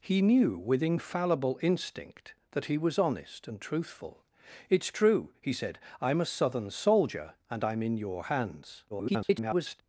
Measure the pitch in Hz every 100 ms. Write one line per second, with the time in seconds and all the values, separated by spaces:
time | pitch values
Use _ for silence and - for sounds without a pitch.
0 | - 190 196 254 180 87 101 131 160 170
1 | - 175 180 156 131 131 165 175 - -
2 | 71 - - - _ 143 135 147 165 151
3 | 170 98 - - - 104 - 156 165 -
4 | 80 - _ _ - - - 185 - -
5 | 214 196 76 _ - 123 104 - - -
6 | 131 156 165 - 139 123 101 - 208 214
7 | 151 - 78 - _ 113 110 110 113 113
8 | 104 90 - 139 107 76 - - _ 101
9 | 101 107 98 139 110 175 151 -